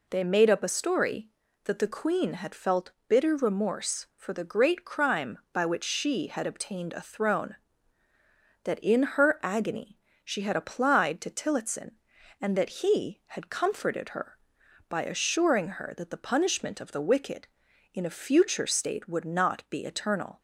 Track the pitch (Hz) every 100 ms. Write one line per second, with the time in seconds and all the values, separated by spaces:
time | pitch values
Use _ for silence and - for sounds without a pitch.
0 | _ 185 180 202 220 196 180 - 339 359
1 | 123 - 220 _ _ _ - 196 208 -
2 | 311 370 233 175 202 - - 185 - _
3 | _ 233 320 302 240 196 208 - - -
4 | - _ - 175 175 202 277 349 - -
5 | 285 180 127 - _ 180 170 170 - -
6 | 294 233 - - 175 - - 185 175 -
7 | - - 220 180 - - _ _ _ _
8 | _ _ _ _ _ _ - 165 180 240
9 | 277 - 285 302 180 214 185 - - -
10 | _ _ - - 202 175 - - 262 254
11 | 160 175 - - 311 277 220 - - _
12 | _ _ - - 202 190 - - 381 427
13 | 117 - _ - - - 370 415 180 -
14 | - - - - _ _ _ - _ 165
15 | - 175 - - 339 233 175 - - -
16 | 175 - - 262 359 - - - 123 143
17 | 151 277 - - - _ _ _ _ -
18 | 170 - - 285 403 - 131 - 160 -
19 | - 165 160 170 185 - - 151 - -
20 | 208 196 - -